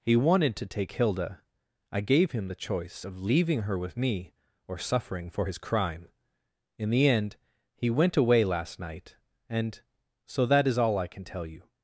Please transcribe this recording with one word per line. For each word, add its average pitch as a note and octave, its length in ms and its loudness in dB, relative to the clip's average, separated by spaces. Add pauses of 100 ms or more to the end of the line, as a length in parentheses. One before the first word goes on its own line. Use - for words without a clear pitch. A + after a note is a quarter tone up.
He A#2 120 4
wanted D3 400 4
to - 100 -6
take G2 280 -6
Hilda, F#2 500 -2 (480)
I G#2 100 -2
gave C#3+ 300 2
him G2+ 160 -4
the F#2 100 -6
choice F2 500 -6
of F#2 200 -10
leaving D3+ 380 2
her G2 180 -2
with F2+ 180 -6
me, A2+ 340 -4 (360)
or F#2 100 -8
suffering F2 540 -4
for G2 160 -2
his - 120 -6
crime. E2+ 520 -2 (680)
In G#2+ 120 -2
the B2+ 180 4
end, G#2+ 300 0 (360)
he - 160 -2
went D3+ 280 2
away A#2+ 260 6
last E2+ 340 -2
night, E2 380 -12 (340)
and A2+ 320 -4 (440)
so - 220 0
that C#3 200 4
is A#2+ 100 2
all A2+ 200 2
I F2+ 100 -2
can F#2+ 160 -12
tell F2 240 -8
you." D#2+ 220 -14 (140)